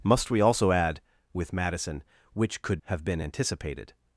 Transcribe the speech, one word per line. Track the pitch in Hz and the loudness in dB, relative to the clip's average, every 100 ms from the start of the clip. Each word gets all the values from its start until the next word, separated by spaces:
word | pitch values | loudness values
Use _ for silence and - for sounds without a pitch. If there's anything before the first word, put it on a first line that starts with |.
Must | 98 123 - | 4 2 4
we | 113 | 4
also | 104 113 98 | 4 4 4
add, | 90 82 78 _ _ _ | 4 2 -2 _ _ _
with | 90 85 | -6 -4
Madison | 92 90 87 - 71 - _ _ | -2 -2 -4 -6 -8 -12 _ _
"which | 104 110 - | -2 -2 -2
could | - 90 - | -4 -4 -2
have | 87 | -4
been | 80 85 | -2 -4
anticipated"? | 76 - 127 87 78 64 53 _ _ | -4 -4 -4 -4 -8 -8 -14 _ _